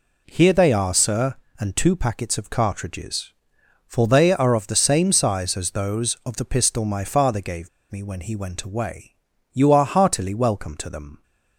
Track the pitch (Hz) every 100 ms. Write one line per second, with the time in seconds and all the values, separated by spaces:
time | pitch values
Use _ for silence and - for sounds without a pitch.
0 | _ _ _ - 175 180 175 104 95 90
1 | - 107 131 - _ - 101 - 170 185
2 | - - 113 - - - 110 90 - -
3 | - - - _ _ _ _ _ _ -
4 | 113 131 175 185 127 117 - 110 - 151
5 | 185 - 120 95 90 98 90 104 101 107
6 | 117 - - 110 123 127 - 117 107 101
7 | 98 143 135 104 92 85 87 _ _ 98
8 | 101 92 98 107 95 90 95 107 104 -
9 | - _ _ _ _ 127 143 143 135 190
10 | 190 - 92 104 123 104 80 73 - 78
11 | 73 73 _ _ _